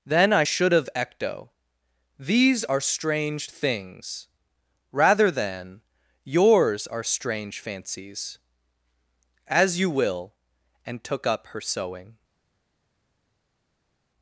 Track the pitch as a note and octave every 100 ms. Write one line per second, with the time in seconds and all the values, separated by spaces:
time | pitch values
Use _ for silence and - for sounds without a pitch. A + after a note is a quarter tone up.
0 | - D#3 G3+ G3 D3 - F3+ E3+ C3 B2
1 | B2 _ G2 G2 - _ _ _ _ _
2 | _ _ C#3 A3+ C4 B3 - C3+ - -
3 | D#3 D3+ D3+ D3+ - - C#3+ A2 F#2+ F#2
4 | - - - _ _ _ _ _ _ C3
5 | E3 G3+ G#3 C3 G2+ F#2 F#2 F#2+ _ _
6 | _ _ - D3+ G#3 G#3 C3 G#2 - A#2
7 | A2+ - B2 G#2+ G#2 - A2+ G2 - -
8 | G2 G2+ - - _ _ _ _ _ _
9 | _ _ _ _ _ C#3+ F#3+ F3 F#3 C#3
10 | A2 F2+ F#2+ _ _ _ _ _ - A#2+
11 | - C#3 B2 A2 - G#2+ - - F#2 F2+
12 | F#2+ A2+ _ _ _ _ _ _ _ _
13 | _ _ _ _ _ _ _ _ _ _
14 | _ _